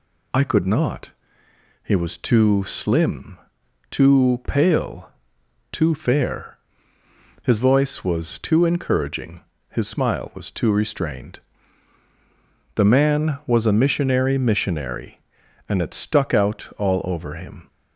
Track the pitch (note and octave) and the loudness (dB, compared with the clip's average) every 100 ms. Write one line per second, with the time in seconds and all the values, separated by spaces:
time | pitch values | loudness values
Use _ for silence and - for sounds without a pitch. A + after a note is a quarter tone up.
0 | _ _ _ C3 C3 G#2 F2+ A2+ D3 D2 | _ _ _ 0 2 2 2 0 0 -4
1 | - _ _ _ _ _ _ _ - G2 | -14 _ _ _ _ _ _ _ -2 0
2 | E2+ - - A#2 G#2+ G2+ F#2+ - - B2+ | 0 -4 2 4 4 2 -2 -4 0 0
3 | D3+ C#2 - F2 _ _ _ _ _ - | 0 -4 -12 -20 _ _ _ _ _ 2
4 | C3+ C3+ B2+ B2 - C#3 F3 C3+ A#1+ E2+ | 4 6 4 0 -2 2 2 2 -2 -12
5 | - _ _ _ _ _ _ - E3 D#3 | -18 _ _ _ _ _ _ 0 0 0
6 | - C#3+ G#2+ B1 - _ _ _ _ _ | 0 0 0 -4 -12 _ _ _ _ _
7 | _ _ _ - - A2 B2+ C3+ C#3 - | _ _ _ -6 0 2 4 2 0 -2
8 | F#2 E2+ E2 - - D#3+ E3+ F3 - F2+ | -2 -2 -4 -8 0 2 2 0 0 0
9 | D2 - - F2 _ _ _ - G#2+ - | 0 -6 -10 -16 _ _ _ -4 -4 -2
10 | B2+ D#2+ - - - - A#2 G#2 G#2+ - | -2 -2 -6 -12 -12 -2 2 2 0 -4
11 | D#2+ C2 B1 - _ _ _ _ _ _ | -6 -6 -14 -18 _ _ _ _ _ _
12 | _ _ _ _ _ _ _ - G2+ B2+ | _ _ _ _ _ _ _ 2 4 4
13 | D3+ D3 D#3 C#3 - A#2+ G#2+ G2+ C#3 - | 2 0 -2 -6 -2 0 2 2 2 0
14 | C3+ B2+ C3 C3+ B2 G#2 - D#2+ C2 A#1 | -2 0 0 0 0 0 -2 -4 -4 -8
15 | B1 _ _ _ _ _ - G2 D#2+ - | -12 _ _ _ _ _ -4 -2 -2 -4
16 | - D3 C#3 A2+ G2+ G#2+ - - G2+ F#2 | 0 0 2 2 0 -2 -12 -4 0 0
17 | F2 E2+ D#2+ E2 E2+ E2 - _ _ | -2 -4 -6 -10 -12 -16 -20 _ _